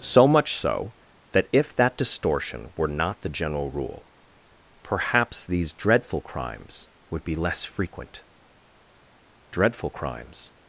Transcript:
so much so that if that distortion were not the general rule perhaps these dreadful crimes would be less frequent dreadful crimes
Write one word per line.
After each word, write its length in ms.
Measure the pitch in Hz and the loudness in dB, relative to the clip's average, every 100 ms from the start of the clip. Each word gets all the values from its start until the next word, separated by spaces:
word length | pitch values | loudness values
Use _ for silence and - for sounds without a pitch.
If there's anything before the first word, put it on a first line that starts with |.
so 240 | - 123 135 | 6 8 8
much 280 | 151 - | 6 2
so 380 | - 73 50 110 - _ _ _ | -2 -2 -2 -6 -12 _ _ _
that 160 | 95 - | 0 4
if 220 | 135 147 | 2 2
that 200 | - 123 | 2 0
distortion 760 | - 120 - 87 73 - 57 58 | 2 -4 0 0 0 -4 -10 -12
were 120 | - 78 | -4 -2
not 340 | 73 85 - | 0 -2 -2
the 80 | 85 | -6
general 400 | 73 78 73 71 | -4 -2 -2 -4
rule 380 | 69 65 - - _ _ _ _ _ _ _ | -4 -6 -10 -18 _ _ _ _ _ _ _
perhaps 640 | - 98 - 120 117 - | -4 -2 2 0 0 -4
these 280 | - 90 82 | -2 -2 -2
dreadful 480 | - 101 123 - 76 | -2 2 2 2 -6
crimes 680 | - - 62 55 - - - _ _ | -6 -8 -8 -10 -14 -16 -16 _ _
would 160 | 82 - | -8 -4
be 100 | 80 | -2
less 300 | 85 82 - | -2 -2 -4
frequent 580 | - 92 - 64 - - _ _ _ _ _ _ _ _ _ _ _ _ | -4 -6 -6 -16 -18 -20 _ _ _ _ _ _ _ _ _ _ _ _
dreadful 380 | - - - 73 | 0 0 2 -8
crimes 640 | - 69 60 58 - - _ | -6 -8 -8 -12 -14 -14 _